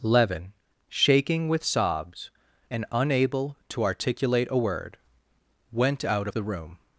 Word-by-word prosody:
Levin, 105 -5 +3 0.4
shaking 155 +4 +4
with 160 0 0
sobs 85 +3 -1 0.4
and 115 -2 -4
unable 135 +2 +1
to - - -3
articulate 125 -1 0
a 130 - +1
word, 110 -6 -2 0.7
went 130 +4 +1
out 105 -1 0
of 100 - -6
the 110 - -3
room. 85 -5 -7
120 Hz, 130 wpm, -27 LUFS, 100-135 Hz, 0.7 s, shaking